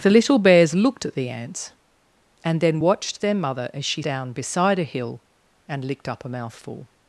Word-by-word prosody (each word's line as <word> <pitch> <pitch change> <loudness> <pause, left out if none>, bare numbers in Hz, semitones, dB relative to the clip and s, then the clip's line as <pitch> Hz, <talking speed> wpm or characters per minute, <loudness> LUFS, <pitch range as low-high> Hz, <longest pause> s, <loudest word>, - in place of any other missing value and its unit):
The 195 - +5
little 230 +6 +6
bears 175 -5 +7
looked 230 +9 +1
at - - -7
the 130 -2 -4
ants 120 -1 -10 0.7
and 165 -1 -1
then 160 -2 +1
watched 185 +6 0
their 205 -1 0
mother 130 -10 -4
as 140 0 -8
she 155 - -2
down 130 -4 -5
beside 180 +10 0
a 175 - 0
hill 125 -4 -8 0.5
and 135 -2 -7
licked 140 0 -8
up 125 0 -8
a 130 - -11
mouthful. 120 -3 -12
155 Hz, 195 wpm, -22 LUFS, 130-190 Hz, 0.7 s, bears